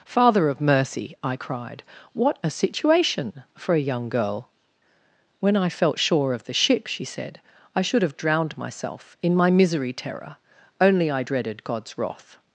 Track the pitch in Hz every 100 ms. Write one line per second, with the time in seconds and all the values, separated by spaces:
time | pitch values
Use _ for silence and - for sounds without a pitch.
0 | - 247 247 208 156 139 147 135 135 -
1 | 107 - 139 127 - 123 117 113 _ -
2 | - - 254 - 160 - 190 - 302 330
3 | 330 - 123 139 - - - 165 139 123
4 | 120 120 104 104 - _ _ _ _ _
5 | _ _ _ _ 196 202 180 - 160 -
6 | - 165 135 120 - 131 - 254 - -
7 | 131 - 127 156 _ _ _ 185 185 247
8 | 175 - 160 156 160 - 120 - - -
9 | - _ 175 175 180 185 185 160 127 127
10 | 135 - - 151 _ _ _ _ 190 190
11 | 160 135 123 135 110 110 - 113 110 -
12 | 98 - _ - _